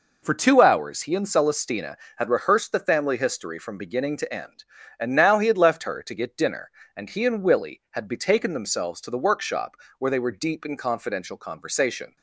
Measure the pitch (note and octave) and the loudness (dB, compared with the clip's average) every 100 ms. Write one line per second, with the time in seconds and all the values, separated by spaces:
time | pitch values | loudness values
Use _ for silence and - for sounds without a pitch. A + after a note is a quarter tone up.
0 | _ _ - D3 B3+ C4+ F3+ F2+ D2 - | _ _ -4 0 6 8 8 6 -2 -10
1 | - F#3 G3+ D#3+ D3+ D3 - A2 D2+ - | -4 -4 0 2 2 0 -4 -6 -6 -12
2 | - - A#2 A#2+ - G#3+ - F#3+ - D#3 | -20 -6 0 2 4 2 2 -4 0 0
3 | C#3+ B2 B2+ - E2+ E2 - G2 F#2+ A#2+ | 0 0 -2 -2 -10 -10 -10 -12 -6 -4
4 | C#3+ D3 - G#2 - _ _ - - - | -2 -4 -6 -8 -12 _ _ -20 -20 -8
5 | A#2+ C3+ F3+ G#3+ A3 F#3+ E3 D#3+ - D#2+ | -2 4 6 6 2 6 4 4 -8 -8
6 | - G#2 B2 - D3 C2 - _ - - | -10 -8 -8 -2 -2 -2 -14 _ -18 -14
7 | G#2 G3 B3 A3 F#3 B2+ D#2+ - _ - | -10 -2 -2 0 2 2 0 -14 _ -10
8 | G#2 A#2 - A3 - C#3+ G2+ A2 F2 E2 | -8 -6 0 2 0 -4 -4 -4 -4 -8
9 | - B2 E3+ G3+ - D2+ A1+ _ - _ | -8 -2 0 0 -2 -4 -6 _ -20 _
10 | C3 C3 B2 F#2 D#3+ D#3 D3 C#3+ B2 A#2 | -2 0 -2 -4 -6 -6 -8 -6 -4 -4
11 | B2 G2 F2+ G2 F#2+ E2 E2 - B2+ - | -4 -6 -6 -12 -12 -12 -6 -2 0 -2
12 | - _ | -14 _